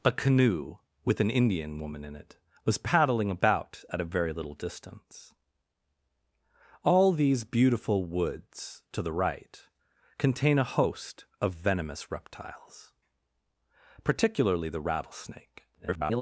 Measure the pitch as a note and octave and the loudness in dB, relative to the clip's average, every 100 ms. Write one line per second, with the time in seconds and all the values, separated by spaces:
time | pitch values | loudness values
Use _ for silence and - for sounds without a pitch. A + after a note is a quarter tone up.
0 | B2+ - C3+ C3 B2+ E2+ C#2+ F2 _ _ | 0 0 2 4 4 2 -6 -14 _ _
1 | - G#2+ G#2 B2+ B2 F2+ D#2 D2+ D2+ D2 | -4 0 0 2 2 0 -4 -8 -8 -10
2 | D2 D2+ - - _ _ - G#2 - F3 | -12 -14 -18 -20 _ _ -4 -2 0 2
3 | C#3+ A#2 G2+ F2+ A2 F#2 - - - F2 | 4 2 0 2 2 2 -4 -18 -10 -6
4 | E2+ F2+ E2 D#2+ D2+ D2 F2 - - G2+ | -2 0 -2 -2 -8 -6 -8 -8 -16 -18
5 | _ - - _ _ _ _ _ _ _ | _ -20 -20 _ _ _ _ _ _ _
6 | _ _ _ _ _ _ _ - - F3+ | _ _ _ _ _ _ _ -2 4 6
7 | F#3+ D#3 C#3+ C3 A2 A#2 B2+ A#2 - G2+ | 6 4 2 2 0 4 4 4 0 0
8 | F2 F2 E2 C2+ _ - - - _ - | 0 0 0 -2 _ -18 -16 -18 _ -6
9 | E2 E2 F#2 C#2+ - - _ _ _ _ | -4 0 0 -2 -14 -20 _ _ _ _
10 | _ - C3+ B2+ D3 C#3+ B2+ - F#2+ - | _ 0 0 2 2 2 2 0 0 -2
11 | - - - _ G2+ E2+ F#2+ F#2 D#2 D2 | -14 -18 -20 _ -4 0 0 0 -4 -10
12 | - D2+ - - D#2+ - - - - _ | -10 -12 -12 -16 -16 -16 -20 -20 -20 _
13 | _ _ _ _ _ _ _ _ - - | _ _ _ _ _ _ _ _ -20 -4
14 | - - A3 A3 G#2+ F2 D#2+ D#2 D#2 D#2+ | -2 2 0 2 2 2 -2 -4 -4 -4
15 | - - - - _ - _ _ - D#2+ | -6 -14 -16 -16 _ -20 _ _ -8 -4
16 | D2+ A#2 | -2 -2